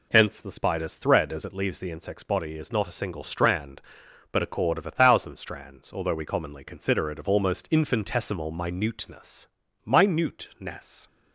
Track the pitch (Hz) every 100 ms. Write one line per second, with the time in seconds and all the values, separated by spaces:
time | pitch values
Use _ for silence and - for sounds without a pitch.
0 | _ 113 107 - 101 - 95 82 80 -
1 | 139 123 76 78 - 95 98 85 90 82
2 | - - - 98 80 78 76 110 92 -
3 | 98 73 - - 120 85 69 69 - -
4 | - - _ 95 87 - 87 80 78 -
5 | 127 113 - 69 - 73 67 67 - 98
6 | 90 80 78 95 76 71 69 80 - 113
7 | 78 73 80 101 95 90 - 160 151 120
8 | 101 123 - 92 78 85 87 90 110 -
9 | - - - - - _ _ _ - 139
10 | 202 160 165 - - _ 90 85 - -
11 | - _ _